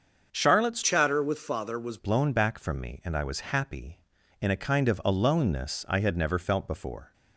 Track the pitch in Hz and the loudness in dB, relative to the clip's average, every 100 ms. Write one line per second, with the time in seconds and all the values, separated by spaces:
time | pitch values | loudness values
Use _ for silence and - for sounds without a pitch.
0 | _ _ _ - - 185 233 233 - 175 | _ _ _ 0 4 4 4 0 0 2
1 | 143 147 147 151 - 120 107 117 120 110 | 4 2 0 -4 -4 -4 -4 -6 -6 -6
2 | 98 113 147 113 107 - - 69 62 64 | 0 2 2 2 0 0 -6 -4 -6 -8
3 | 90 78 69 67 - 139 135 69 64 - | -4 -2 -2 -6 -4 -4 -4 -10 -12 -18
4 | _ _ _ _ 104 95 - 139 127 104 | _ _ _ _ 0 0 0 2 2 2
5 | - 95 120 165 120 71 65 - - 95 | 0 2 2 2 2 0 -4 -8 -2 0
6 | 104 87 78 87 - 98 - - 76 53 | 2 0 0 0 0 -2 -2 -6 -6 -10
7 | - _ _ | -16 _ _